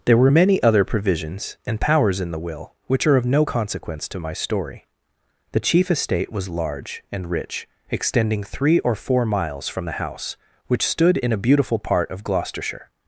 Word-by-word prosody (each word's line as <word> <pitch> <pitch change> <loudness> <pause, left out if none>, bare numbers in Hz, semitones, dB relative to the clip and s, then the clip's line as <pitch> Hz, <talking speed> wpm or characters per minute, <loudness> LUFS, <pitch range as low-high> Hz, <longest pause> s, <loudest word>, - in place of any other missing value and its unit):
There 120 -1 +7
were 130 +3 +6
many 180 +7 +5
other 110 -4 +6
provisions 95 -4 -3
and 110 -3 -3
powers 135 -12 +3
in 85 -2 -4
the 80 - -5
will, 80 -2 -9
which 130 0 +1
are 145 -3 +6
of 125 - +1
no 145 +5 +4
consequence 105 - -3
to 95 - -7
my 80 -1 -6
story. - - -4 0.6
The - - +1
chief 180 +2 +3
estate 170 - 0
was 95 -4 -5
large 80 -5 -5
and 90 -4 -6
rich, 85 - -5 0.2
extending 110 -3 0
three 145 +10 +2
or 120 -3 0
four 125 +3 0
miles 85 -10 -2
from - - -6
the - - -5
house, - - -5 0.3
which - - +1
stood 175 +2 +4
in 120 -1 -1
a 110 0 -2
beautiful 135 -4 +4
part 90 -5 0
of 95 +3 -9
Gloucestershire. - - -4
110 Hz, 190 wpm, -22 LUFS, 90-135 Hz, 0.6 s, There